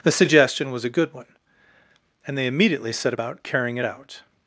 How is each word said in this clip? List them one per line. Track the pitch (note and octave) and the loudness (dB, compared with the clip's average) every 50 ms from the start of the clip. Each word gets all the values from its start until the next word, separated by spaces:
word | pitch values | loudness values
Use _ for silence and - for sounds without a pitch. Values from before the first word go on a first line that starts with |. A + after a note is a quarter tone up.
| - | 2
The | F3 | 2
suggestion | - - F#3 D3+ D#3 D3+ C3+ A#2+ - - C3 C3+ | 4 4 2 6 8 6 6 6 2 -6 -6 -6
was | B2+ A#2+ A2 | -6 -6 -6
a | B2 | -4
good | B2 E3+ E3 D#3 - | -2 -2 -2 -2 -6
one | B2+ A#2+ _ _ _ _ _ _ _ _ _ _ _ _ _ _ _ _ _ _ _ _ | -20 -20 _ _ _ _ _ _ _ _ _ _ _ _ _ _ _ _ _ _ _ _
and | - C#3 | -8 -6
they | C#3 C3 | -4 -2
immediately | B2+ C3 D3+ G#3+ A3 D#3 A#2 A2 A2+ A2+ | -2 2 2 2 2 2 -2 -4 -8 -8
set | - - - | -2 -2 -2
about | - - A#2 A#2+ - - - | -2 -2 -6 -6 -8 -12 -10
carrying | - - C3+ B2 A#2+ A#2+ B2 | -4 -2 -2 -2 -2 -4 -4
it | B2 | -4
out. | A2 G#2 - - _ - - _ _ _ _ _ | -6 -6 -10 -20 _ -20 -20 _ _ _ _ _